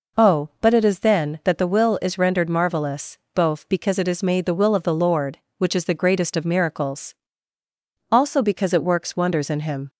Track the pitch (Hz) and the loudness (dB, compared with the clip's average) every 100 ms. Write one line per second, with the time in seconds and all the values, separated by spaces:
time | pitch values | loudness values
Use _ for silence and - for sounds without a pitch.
0 | _ - 220 156 151 _ 233 233 214 190 | _ 4 4 4 -4 _ 2 4 2 2
1 | 220 196 147 151 - 170 180 202 226 214 | 2 2 0 -2 -2 0 0 2 2 0
2 | 180 - 180 185 170 170 180 165 147 143 | -2 0 0 0 0 0 0 -2 -4 -6
3 | - - _ - 165 151 - 185 - 190 | -10 -12 _ 0 0 -2 -4 -2 0 -2
4 | 180 180 185 185 175 170 208 202 165 160 | -2 -2 -2 0 -2 0 0 0 0 0
5 | 175 160 139 - _ _ 180 185 - 160 | 0 0 -4 -10 _ _ -2 -2 -2 0
6 | 180 185 175 165 165 180 165 - 139 135 | 0 0 -2 -2 -2 0 -2 -2 -6 -6
7 | - _ _ _ _ _ _ _ _ _ | -10 _ _ _ _ _ _ _ _ _
8 | _ 233 285 285 208 190 190 170 165 175 | _ 2 2 0 0 0 0 0 0 -2
9 | - - 180 160 143 151 156 139 139 | -2 -2 0 0 -2 -4 -4 -6 -8